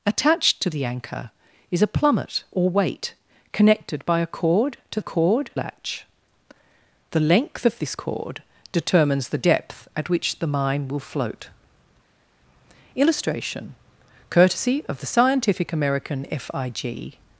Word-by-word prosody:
Attached 295 +10 +4
to 185 - +1
the 150 -4 -4
anchor 120 -1 -6 0.4
is 180 +2 +2
a - - +5
plummet 295 +5 +1
or 180 0 +2
weight, 195 +2 -1 0.4
connected 210 -8 +3
by 170 -1 +2
a 170 - +1
cord 175 - +1
to 215 - -3
cord 200 - +1
latch. - - -6 1.1
The 160 - +2
length 210 - +2
of 235 0 +3
this - - -4
cord - - -7 0.3
determines 150 -7 +2
the - - -2
depth - - +1
at 155 +3 -4
which 175 -1 0
the 165 - -2
mine 140 -1 -1
will 145 +2 -3
float. 130 - -6 1.5
Illustration: 295 +3 0 0.6
Courtesy 245 - +4
of - - -6
the - - -8
"Scientific 240 -8 +3
American" 140 -2 -2
F 135 - -6
I 130 -2 -3
G. 65 - -7
175 Hz, 135 wpm, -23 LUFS, 145-215 Hz, 1.5 s, a